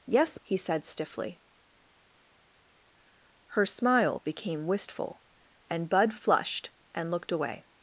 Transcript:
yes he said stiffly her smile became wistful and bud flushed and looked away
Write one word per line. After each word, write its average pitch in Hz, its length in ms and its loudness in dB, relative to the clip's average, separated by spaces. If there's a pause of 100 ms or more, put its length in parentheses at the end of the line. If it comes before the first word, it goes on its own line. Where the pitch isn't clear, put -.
yes 294 360 2
he - 160 -2
said 160 280 -2
stiffly - 540 -6 (2000)
her 202 180 2
smile 240 580 2
became 156 420 -4
wistful - 560 -4 (480)
and 165 200 -2
bud 220 240 4
flushed - 560 0 (240)
and 165 160 -4
looked 175 220 -4
away 151 340 -4 (160)